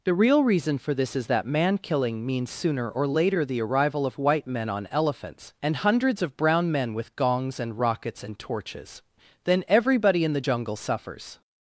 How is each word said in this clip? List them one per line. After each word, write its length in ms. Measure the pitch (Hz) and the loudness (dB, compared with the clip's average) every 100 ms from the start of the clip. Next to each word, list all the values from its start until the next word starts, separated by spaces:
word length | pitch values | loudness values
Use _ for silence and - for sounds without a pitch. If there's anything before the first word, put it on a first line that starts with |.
The 100 | - | 0
real 280 | 175 226 294 | 4 6 6
reason 360 | 262 185 156 143 | 6 4 2 -2
for 160 | - | -2
this 200 | 131 131 | 0 0
is 120 | 135 120 | -2 0
that 180 | 120 | 0
man 320 | 113 151 180 196 | 2 0 2 0
killing 480 | - 151 123 110 | 0 0 0 -2
means, 240 | 120 127 123 | -4 -2 -4
sooner 400 | - 170 139 117 | -2 -2 -2 -2
or 160 | 123 | -2
later, 400 | 143 151 180 185 | 0 2 2 2
the 160 | 135 123 | 0 -2
arrival 460 | 110 131 147 147 135 | 0 2 2 0 -4
of 100 | - | 0
white 300 | 139 156 127 | 2 2 -2
men 200 | 127 110 | -4 -2
on 200 | 101 98 | -4 -2
elephants, 680 | 147 160 - 85 - - _ | 0 0 -2 -10 -14 -20 _
and 160 | 151 147 | -4 0
hundreds 440 | 208 233 262 226 | 2 2 0 0
of 140 | 160 - | -4 0
brown 340 | 156 165 175 | 2 2 2
men 240 | 151 123 | 0 -2
with 220 | 107 113 - | -4 -8 -2
gongs 460 | 131 127 131 131 | 0 0 -4 -6
and 180 | 117 110 | -6 0
rockets 440 | 120 113 117 - | 0 0 -6 -8
and 140 | 110 107 | -12 -12
torches. 640 | - 113 - 82 - - _ _ _ _ - | -6 -6 -6 -14 -16 -20 _ _ _ _ 0
Then 180 | 185 - | 0 4
everybody 560 | 214 233 262 202 175 160 | 2 4 2 2 2 0
in 80 | |
the 80 | 143 | 0
jungle 360 | 139 123 110 | 0 -2 -2
suffers. 600 | 107 - 113 - - - - _ _ | -6 -4 -4 -6 -14 -16 -20 _ _